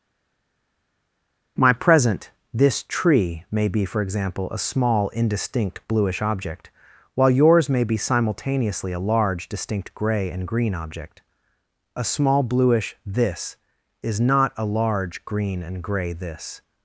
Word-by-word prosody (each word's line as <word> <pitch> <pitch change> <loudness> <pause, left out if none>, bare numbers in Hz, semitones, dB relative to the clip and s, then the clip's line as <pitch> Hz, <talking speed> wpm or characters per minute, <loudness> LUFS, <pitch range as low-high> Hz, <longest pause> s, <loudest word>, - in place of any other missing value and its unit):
My 130 -1 +7
present 125 - +4 0.2
"this 135 +2 +3
tree" 95 - +1
may 105 0 0
be, 100 0 -1
for 105 +2 -3
example, 95 -2 -4
a 110 - -5
small, 115 -4 +1
indistinct 110 -2 -2
bluish 105 -3 0
object, 95 -6 -4 0.4
while 130 0 +5
yours 150 +3 +6
may 125 -3 +2
be 110 0 -1
simultaneously 115 -2 -1
a 90 - -5
large, 100 -3 0
distinct 100 -1 -6
gray 105 -3 -1
and 90 +1 -6
green 115 0 -1
object. 80 -2 -10 0.7
A 125 - -3
small 140 +4 +2
bluish 125 -3 +1
"this" 100 -3 -2 0.5
is 115 -2 -3
not 135 +2 +3
a 110 - -2
large 105 -4 -2
green 100 -4 -4
and 90 +1 -8
gray 90 -1 -3
"this." 85 -3 -9
105 Hz, 130 wpm, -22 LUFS, 95-120 Hz, 0.7 s, My